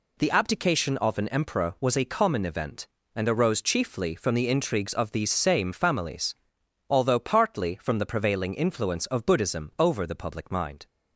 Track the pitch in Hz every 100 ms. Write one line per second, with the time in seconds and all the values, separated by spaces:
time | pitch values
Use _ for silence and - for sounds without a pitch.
0 | _ _ 151 185 214 226 185 160 - 135
1 | 110 104 104 135 156 104 85 - 131 135
2 | 127 - 202 131 90 80 76 117 - _
3 | _ 110 110 113 117 110 - 240 - -
4 | 87 80 131 120 120 139 - 107 101 -
5 | 110 113 107 - 190 160 92 - 180 127
6 | 85 - - - _ _ _ _ _ 139
7 | 127 120 - 220 226 - 87 90 - 113
8 | 101 113 104 98 92 98 175 - 101 87
9 | - 123 143 170 98 - 76 - 170 120
10 | 85 85 85 85 - 92 78 73 - _
11 | _